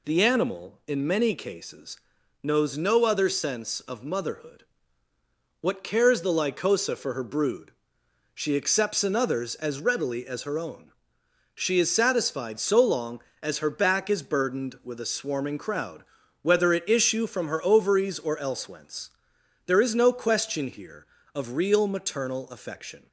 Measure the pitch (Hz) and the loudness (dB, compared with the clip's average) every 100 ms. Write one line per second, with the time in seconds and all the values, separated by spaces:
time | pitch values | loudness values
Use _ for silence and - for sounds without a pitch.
0 | - 160 220 254 143 87 92 - - 139 | 0 2 4 4 0 -4 -12 -16 -6 -2
1 | 143 202 233 175 110 85 - 80 80 - | 0 2 2 0 -8 -12 -14 -18 -18 -18
2 | _ _ _ _ 147 151 151 135 180 233 | _ _ _ _ 0 0 0 -2 2 4
3 | 233 196 190 190 147 123 110 - - 120 | 4 2 0 0 -4 -4 -6 -10 -10 -10
4 | 131 190 156 104 - - _ _ _ _ | -6 -4 -4 -6 -14 -20 _ _ _ _
5 | _ _ _ _ _ _ 175 190 - 214 | _ _ _ _ _ _ -4 -4 -4 4
6 | 247 226 180 160 147 135 190 196 - 123 | 4 4 2 2 0 0 2 2 0 -4
7 | 139 123 117 143 143 92 - _ _ _ | -4 -4 -4 0 0 -2 -12 _ _ _
8 | _ _ _ - 151 143 - - 214 - | _ _ _ -8 -2 -2 0 0 0 0
9 | 202 208 233 120 120 - 156 139 190 240 | 0 0 0 -2 -4 -6 -6 -2 -2 -2
10 | 139 120 123 127 147 151 160 95 76 _ | -2 -4 -6 -8 -6 -6 -6 -12 -18 _
11 | _ _ _ _ _ - - 180 165 - | _ _ _ _ _ -8 0 2 2 4
12 | 233 247 - 139 117 110 - 220 247 139 | 4 2 0 -4 -8 -6 2 4 6 2
13 | 117 120 _ _ 151 143 156 151 185 190 | -4 -10 _ _ -6 -2 -4 2 2 2
14 | 190 202 135 143 135 135 135 - 123 117 | 0 -4 0 0 0 -2 -8 -10 -12 -8
15 | 117 - 139 139 143 147 - 190 107 78 | -8 -8 -4 -4 -2 -4 -4 -4 -6 -10
16 | - _ _ _ 156 175 175 170 185 226 | -20 _ _ _ 4 6 6 2 4 2
17 | - 220 226 190 160 156 175 220 190 196 | 4 0 -2 -2 -2 -2 6 6 6 2
18 | 196 160 160 151 139 123 - 85 76 - | 2 -4 -4 -2 -4 -6 -8 -16 -14 -16
19 | - _ _ _ _ _ - 185 247 226 | -16 _ _ _ _ _ 2 4 4 4
20 | 247 247 220 220 - 160 131 107 87 76 | 4 4 0 0 0 -4 -4 -8 -16 -18
21 | _ _ _ 147 120 131 196 208 208 190 | _ _ _ -8 -4 -2 2 4 2 -2
22 | 190 143 131 131 131 120 - 101 - 71 | -6 -6 -4 -6 -8 -12 -12 -12 -14 -16
23 | _ | _